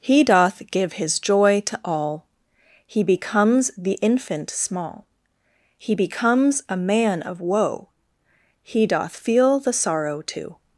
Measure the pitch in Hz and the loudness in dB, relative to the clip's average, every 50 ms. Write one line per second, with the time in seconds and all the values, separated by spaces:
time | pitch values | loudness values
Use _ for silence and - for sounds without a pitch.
0 | - - 262 294 302 247 202 180 180 185 - - - _ - 185 190 170 - - | 2 4 4 4 6 6 6 6 6 2 0 -6 -18 _ -4 -4 -4 -2 -4 -6
1 | 170 156 165 - - - 202 202 202 202 202 202 202 - - - - 185 165 151 | -4 -4 -4 -4 0 2 4 4 4 4 2 2 -2 -6 -8 -8 -6 -4 -4 -4
2 | 151 151 151 160 _ _ _ _ _ _ _ _ _ _ _ _ _ _ - 214 | -4 -4 -6 -8 _ _ _ _ _ _ _ _ _ _ _ _ _ _ -2 -2
3 | 202 175 185 180 - - - 208 208 220 240 262 254 208 - 190 175 190 196 - | 2 2 0 0 0 -2 0 2 4 4 4 2 0 -2 -6 -6 -6 -6 -4 0
4 | 208 214 240 254 - - 170 151 156 - - - - - 190 180 170 156 - - | 0 0 0 0 -2 -6 -8 -6 -6 -8 -6 -6 -6 -6 -6 -6 -8 -8 -12 -16
5 | _ _ _ _ _ _ _ _ _ _ _ _ _ _ _ _ - - 214 196 | _ _ _ _ _ _ _ _ _ _ _ _ _ _ _ _ -4 -4 0 0
6 | 190 175 - - 240 233 240 254 269 285 269 - - - 190 185 180 190 208 226 | 0 -2 -2 -2 0 2 2 4 2 2 0 0 -4 -6 -6 -4 0 0 0 2
7 | 233 214 185 165 - - 175 175 175 175 196 214 202 147 - - - _ _ _ | 2 0 0 -2 -6 -8 -10 -6 -4 -2 0 0 0 0 -2 -6 -12 _ _ _
8 | _ _ _ _ _ _ _ _ _ _ _ _ _ - - 226 220 - 185 156 | _ _ _ _ _ _ _ _ _ _ _ _ _ -4 0 0 2 2 2 -2
9 | - 175 - - - - 226 247 254 262 277 277 277 254 240 - - 190 160 156 | -2 -6 -10 -8 -4 0 2 4 4 4 2 2 0 -2 -2 -2 -2 -2 -2 -2
10 | 151 151 147 151 156 - - - - - 165 _ _ _ _ | -2 -4 -6 -8 -10 -10 -10 -10 -12 -12 -16 _ _ _ _